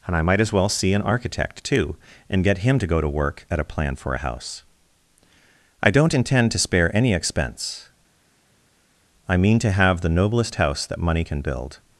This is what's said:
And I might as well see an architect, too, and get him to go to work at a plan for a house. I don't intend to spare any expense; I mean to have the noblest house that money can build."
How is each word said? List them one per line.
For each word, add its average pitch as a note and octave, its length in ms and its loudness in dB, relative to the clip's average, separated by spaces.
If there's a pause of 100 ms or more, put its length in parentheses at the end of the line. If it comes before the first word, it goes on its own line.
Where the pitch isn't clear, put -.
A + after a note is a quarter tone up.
And F2 80 -2
I D#2+ 60 2
might F2+ 200 2
as A2 100 0
well G2+ 180 2
see F#2+ 240 0
an G2+ 80 0
architect, - 600 -4
too, E2 320 -2 (340)
and F#2+ 140 0
get G2 160 2
him B2+ 200 2
to F#2 80 -4
go E2 140 0
to D2+ 80 -2
work C#2+ 420 -4
at D#2+ 80 -2
a D2+ 60 -2
plan C#2 300 -4
for C2+ 200 -6
a B1+ 40 -4
house. - 460 -10 (1200)
I - 80 4
don't D3+ 240 4
intend B2 380 2
to - 80 -4
spare E2+ 360 2
any A2+ 180 2
expense; - 760 -4 (1400)
I F#2 80 2
mean G#2 220 4
to A2+ 120 2
have F#2 300 4
the E2+ 80 0
noblest G#2 480 2
house D2 300 0
that - 120 -8
money E2 260 0
can D2 180 -4
build." B1+ 400 -8 (200)